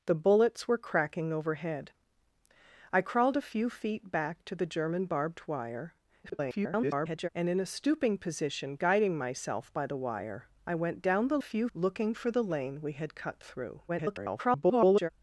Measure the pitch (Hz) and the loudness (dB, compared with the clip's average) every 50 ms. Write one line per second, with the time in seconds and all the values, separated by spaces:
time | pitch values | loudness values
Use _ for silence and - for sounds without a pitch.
0 | _ - 170 156 156 196 202 214 233 233 - - - - 240 233 - - - 170 | _ 0 0 4 6 6 8 8 6 4 2 -2 0 0 0 0 0 0 2 2
1 | 151 151 - 175 160 160 160 156 151 160 156 143 160 170 156 139 147 - _ _ | 2 2 -2 -4 -2 0 -2 0 0 -2 -2 -2 -2 -4 -4 -4 -6 -10 _ _
2 | _ _ _ _ _ _ _ _ _ _ _ - - - - - - - - 190 | _ _ _ _ _ _ _ _ _ _ _ -20 -20 -20 -20 -20 -10 2 2 2
3 | 185 - - 240 240 269 254 285 - - - 214 226 247 - - - 214 214 - | 2 4 4 4 6 6 4 2 -2 -2 -2 0 0 0 -2 -2 -4 -2 -2 -4
4 | - 185 - 165 151 151 170 _ _ - 202 170 185 160 - 165 156 160 170 180 | -6 -2 -2 0 0 0 -4 _ _ -10 -2 -2 -2 -2 0 0 0 2 0 0
5 | 190 180 175 143 147 165 165 - - - 151 135 117 117 117 117 147 170 _ _ | 0 0 2 0 0 0 -2 -8 -6 -4 -4 -2 -2 -4 -4 -6 -8 -8 _ _
6 | _ _ _ _ - - - - 143 131 - 208 202 - - 214 247 147 147 139 | _ _ _ _ -14 -10 -4 -4 -4 -2 0 -2 -2 0 0 0 0 2 2 0
7 | 156 165 165 160 - 170 _ 170 175 175 180 190 190 - - - - 285 311 311 | 0 -2 -4 -4 -4 -4 _ 0 0 0 0 0 -2 -4 -6 -2 0 0 0 2
8 | 277 226 202 190 - 180 151 - 160 143 - - - 135 139 139 180 175 190 214 | 2 0 0 0 -4 -6 -4 -2 -4 -4 -4 -6 -6 -8 -6 0 2 2 4 4
9 | 214 196 170 147 127 123 139 - - 160 113 104 - - _ 156 143 123 143 135 | 4 2 2 0 -2 -4 -4 -6 -4 -4 -4 -4 -6 -6 _ -4 -4 -4 -4 -4
10 | 127 123 113 101 92 113 98 110 - _ _ _ _ - 175 160 170 170 - 180 | -4 -4 -4 -4 -4 -6 -8 -10 -12 _ _ _ _ -6 -4 -2 -2 -2 -4 -2
11 | - 185 185 202 233 269 302 285 - - - 214 233 240 - 165 175 190 190 - | 0 2 2 2 2 2 0 -2 -2 -2 -2 -2 -2 -2 -2 0 -2 -2 0 0
12 | 220 214 226 - - 240 226 247 233 190 165 147 131 135 139 151 156 147 147 135 | -2 -2 -2 -2 -4 -2 0 0 0 0 -2 -2 -4 -4 -8 -6 -8 -8 -6 -6
13 | 160 151 - - - 156 - _ - - - 131 123 90 - - - - 170 170 | -8 -8 -8 -8 -8 -8 -8 _ -18 -14 -10 -10 -8 -8 -10 -14 -8 -6 -4 -2
14 | 160 202 202 - 202 - 95 - - 247 247 - - 180 247 240 196 185 196 208 | -2 -4 -4 -4 -6 -6 -6 -2 0 0 0 4 4 4 6 8 6 8 6 6
15 | 180 165 _ _ | 2 0 _ _